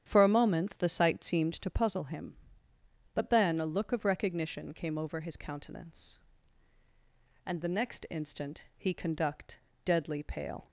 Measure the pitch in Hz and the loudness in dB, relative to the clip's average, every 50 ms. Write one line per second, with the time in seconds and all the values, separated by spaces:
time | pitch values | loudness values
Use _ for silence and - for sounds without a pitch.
0 | _ - - 208 202 196 208 233 240 220 175 160 175 202 - _ - 170 - - | _ 6 6 8 8 8 8 6 4 4 4 2 0 -2 -2 _ 0 0 4 4
1 | 175 165 - - - - - 165 160 160 165 - - 185 _ - 226 214 - 190 | 4 4 4 0 -2 0 2 2 2 0 0 -2 -6 -2 _ 2 2 2 0 -4
2 | 156 131 151 151 170 - - - - - - - _ _ _ _ _ _ _ _ | -6 -6 -8 -8 -10 -12 -16 -18 -20 -20 -20 -20 _ _ _ _ _ _ _ _
3 | _ _ _ - - - 240 226 208 175 160 160 160 156 156 190 220 - 254 220 | _ _ _ -4 0 4 4 4 6 4 2 0 0 0 0 -2 0 0 -4 0
4 | - 202 190 - - 190 170 170 160 160 - - 156 147 156 - - 160 156 156 | 2 0 0 2 0 -2 0 -2 -4 -4 -6 -10 -10 -12 -10 -6 -4 -4 -2 -2
5 | 156 151 - 160 156 170 151 - - - 147 147 - - - - - 165 - - | -4 -4 -6 -6 -6 -8 -10 -8 -8 -8 -8 -8 -10 -12 -12 -14 -14 -14 -10 -8
6 | - - - - _ _ _ _ _ _ _ _ _ _ _ _ _ _ _ _ | -8 -8 -10 -14 _ _ _ _ _ _ _ _ _ _ _ _ _ _ _ _
7 | _ _ _ _ _ _ _ _ _ - 180 165 160 175 180 196 247 247 - - | _ _ _ _ _ _ _ _ _ -4 -4 -2 -2 -2 0 0 -2 -2 -4 -8
8 | - - - 160 151 - - - 143 143 147 - - - _ _ - 185 180 - | -8 -6 -6 -6 -6 -6 -6 -6 -6 -6 -8 -12 -16 -20 _ _ -2 -2 -2 0
9 | - 165 160 - 165 147 143 - - - - - _ _ _ _ _ - 175 165 | -2 -2 0 0 0 -2 -2 -6 -16 -18 -18 -20 _ _ _ _ _ 2 2 2
10 | 143 - 151 147 147 - - 147 143 - - - - _ | 2 -2 -6 -6 -6 -6 -6 -6 -6 -6 -8 -10 -12 _